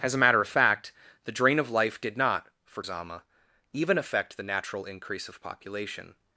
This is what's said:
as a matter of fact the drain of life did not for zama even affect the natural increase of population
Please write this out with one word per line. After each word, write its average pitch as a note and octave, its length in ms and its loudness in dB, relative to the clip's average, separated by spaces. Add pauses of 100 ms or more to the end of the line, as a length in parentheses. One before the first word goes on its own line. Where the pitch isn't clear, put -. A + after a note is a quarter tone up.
as C3 120 -2
a C3+ 40 0
matter B2 240 8
of G#2 60 0
fact A2+ 440 2 (340)
the A#2 60 -6
drain C3 280 4
of C3+ 100 -4
life A2 320 0
did A2 160 -6
not A#2+ 300 0 (180)
for - 160 -12
zama E2+ 420 -10 (500)
even E3 240 2
affect A2 400 -2
the G2+ 60 -10
natural G2 420 -6
increase F#2+ 420 -10
of - 140 -18
population F#2+ 760 -10 (200)